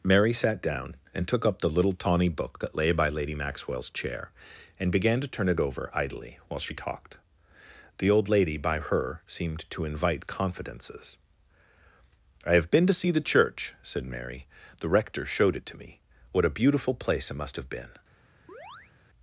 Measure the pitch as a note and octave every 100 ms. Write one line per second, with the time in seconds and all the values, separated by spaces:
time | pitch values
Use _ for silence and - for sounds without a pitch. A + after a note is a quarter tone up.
0 | F#2 G2 A2 A#2 A2+ G#2 D#2+ C2+ C2+ C#2+
1 | _ - F2 A#2 A2 F#2+ - E2 F#2+ F#2
2 | F#2+ F2 F2+ D2+ C2+ - - D#2+ D#2+ E2
3 | D#2 D2+ D2 D2 C#2+ C#2 - B1+ - -
4 | C2 A#1+ - _ - - - _ F#2 F#2
5 | A2 A#2+ C#3 - F#2 E2 C#2+ C2 B1+ D#2
6 | C#2+ A#1 A1+ - _ C#2+ - - - -
7 | - - _ _ _ - - - - -
8 | F#2+ G#2 G2+ G#2 F2 D2+ D#2+ D#2 D2+ F2+
9 | C2 D#2 - - E2+ D#2 - - D#2 D2+
10 | F2 D2+ - - F#2+ F2 - A1+ - -
11 | - - _ _ _ _ _ _ _ _
12 | _ _ _ _ - F2 E2 D#3+ F#3 F#3+
13 | F3 D#3+ - C3 C2+ - - - - D2
14 | B1+ A#1+ B1 C2+ - - - - E2 G2+
15 | G#2+ - C#2 - G2+ D2+ - E2+ B1 -
16 | _ _ - F#2 E2 D2 B2+ C#3+ - B2+
17 | - D2+ - C#2+ D2 - C2+ A#1+ B1 -
18 | _ _ _ _ - A4 F#5 C6+ - _
19 | _ _